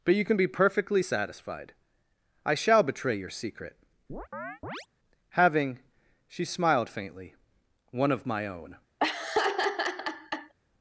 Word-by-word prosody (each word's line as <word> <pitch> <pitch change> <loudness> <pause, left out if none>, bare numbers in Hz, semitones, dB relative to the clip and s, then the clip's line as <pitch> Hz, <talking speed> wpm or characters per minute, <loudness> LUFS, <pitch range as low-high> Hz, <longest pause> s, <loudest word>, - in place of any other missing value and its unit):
But 175 - +5
you 210 +1 +2
can 225 - +2
be 185 -1 +4
perfectly 195 +1 +3
satisfied. 105 - -5 0.7
I 150 - +3
shall 220 +8 +6
betray 125 - -2
your 95 -2 -9
secret, - - -10 1.5
having," 155 -8 +4 0.5
she 175 - -6
smiled 165 -10 +2
faintly, 95 -4 -11 0.6
"one 140 +3 +1
of 130 -8 -1
my 105 -1 -3
own." 90 -5 -12
150 Hz, 105 wpm, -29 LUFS, -, 1.5 s, shall